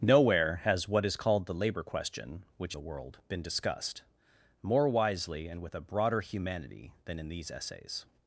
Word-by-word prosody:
Nowhere 110 - +8
has 90 -2 +3
what 105 0 +4
is 100 -4 +1
called 105 -2 +3
the 95 - -5
"Labor 95 -1 -1
Question," 85 +3 -6
which 90 -3 -6
the 75 - -8
world, 75 -1 -11
been 90 -3 -5
discussed 85 0 -2 0.6
more 145 +1 +5
wisely 95 - +1
and 85 +1 -10
with 85 - -10
a - - -6
broader 110 +2 +1
humanity 95 -4 -7
than 85 -2 -7
in 80 - -9
these 85 0 -8
essays. - - -7
90 Hz, 175 wpm, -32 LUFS, 85-105 Hz, 0.6 s, Nowhere